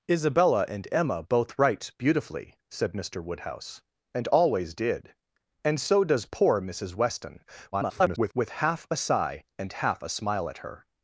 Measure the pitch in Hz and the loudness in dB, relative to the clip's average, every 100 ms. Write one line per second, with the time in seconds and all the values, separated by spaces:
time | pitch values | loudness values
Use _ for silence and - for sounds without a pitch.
0 | - 175 151 135 180 110 - 101 95 160 | 0 0 2 4 4 4 0 -4 -2 0
1 | 160 87 82 120 117 - 135 104 - _ | 0 -4 2 0 2 2 2 2 -8 _
2 | 127 156 - 73 - _ _ - 104 98 | 0 0 -2 -10 -10 _ _ -4 -2 -2
3 | - 92 85 85 82 58 - - _ _ | -8 -8 -8 -8 -8 -10 -14 -18 _ _
4 | _ 123 - 156 170 104 85 80 117 80 | _ -6 2 4 4 2 -2 -2 -2 -2
5 | - _ _ _ _ _ 151 151 - 196 | -6 _ _ _ _ _ -2 -2 2 4
6 | 180 131 90 - 170 107 92 87 95 92 | 4 2 0 2 4 4 0 -6 -8 0
7 | 117 - 76 67 _ - - 98 101 - | -2 -2 -12 -14 _ -20 -8 -4 -4 2
8 | - 90 107 - 113 - 156 170 - 151 | 0 2 0 0 -2 0 -2 -2 -6 -6
9 | - 120 76 71 _ - 98 - 127 98 | 0 0 0 -6 _ -10 -10 -2 -2 -2
10 | 82 - 104 104 82 67 - - _ _ | -6 -4 -2 -2 -4 -8 -12 -14 _ _